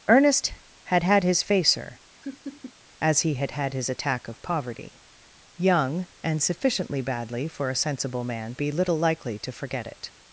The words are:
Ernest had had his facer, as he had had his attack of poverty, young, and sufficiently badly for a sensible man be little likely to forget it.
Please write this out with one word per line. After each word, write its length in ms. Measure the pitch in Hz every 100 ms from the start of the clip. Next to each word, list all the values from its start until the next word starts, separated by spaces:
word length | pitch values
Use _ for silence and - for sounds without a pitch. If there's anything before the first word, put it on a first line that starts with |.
| -
Ernest 460 | 247 285 269 - - - -
had 180 | - 180
had 200 | 170 202
his 200 | 180 180
facer, 560 | - 202 170 - - 117 - - 277 - 277 - - - - -
as 200 | 156 151
he 140 | 165 135
had 160 | 139
had 220 | 147 139
his 160 | 135 127
attack 380 | 127 147 123 -
of 140 | 120
poverty, 600 | - 165 123 - - - - - - - - -
young, 480 | 180 175 131 165 180 -
and 180 | 165 156
sufficiently 600 | - 170 262 - - 139
badly 460 | 131 120 113 120 156
for 220 | - 135
a 60 | 131
sensible 480 | 156 139 131 123
man 300 | 123 113 110
be 180 | 127 147
little 260 | 147 180 160
likely 400 | 165 165 123 107
to 120 | -
forget 360 | - 135 127 110
it. 240 | - - - -